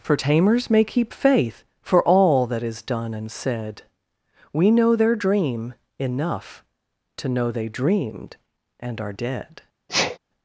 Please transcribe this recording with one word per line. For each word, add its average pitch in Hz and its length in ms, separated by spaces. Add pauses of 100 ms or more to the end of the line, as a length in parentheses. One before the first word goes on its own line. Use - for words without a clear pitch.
For 147 160
Tamers 170 560
may 220 140
keep 233 280
faith 196 520 (180)
For 175 220
all 170 440
that 117 160
is 113 180
done 117 320
and 110 180
said. 110 500 (720)
We 175 160
know 233 260
their 220 200
dream; 147 580 (240)
enough 131 680 (540)
To - 120
know 123 220
they 113 160
dreamed 123 680 (420)
and 117 220
are 104 120
dead. 117 520 (800)